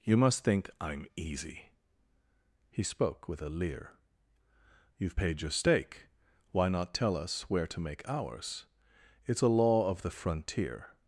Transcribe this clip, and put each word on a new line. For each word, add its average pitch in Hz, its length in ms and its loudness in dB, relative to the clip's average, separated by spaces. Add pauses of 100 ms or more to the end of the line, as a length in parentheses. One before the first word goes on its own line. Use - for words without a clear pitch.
"You 110 140 6
must 127 260 4
think 101 260 2 (100)
I'm 76 360 -6
easy!" 78 580 -10 (960)
He 107 120 -4
spoke - 440 -2
with 76 140 -8
a 76 80 -6
leer. - 480 -6 (1000)
"You've 92 200 -4
paid 82 260 0
your 78 100 -4
stake, - 560 0 (440)
why 92 180 4
not 90 260 -2
tell 101 220 0
us - 340 -8
where 85 160 0
to - 140 -8
make 76 260 -8
ours? 120 600 -8 (600)
It's 120 140 -2
a 123 80 6
law 113 400 6
of 92 140 -2
the 85 80 -2
frontier." 80 840 -4 (120)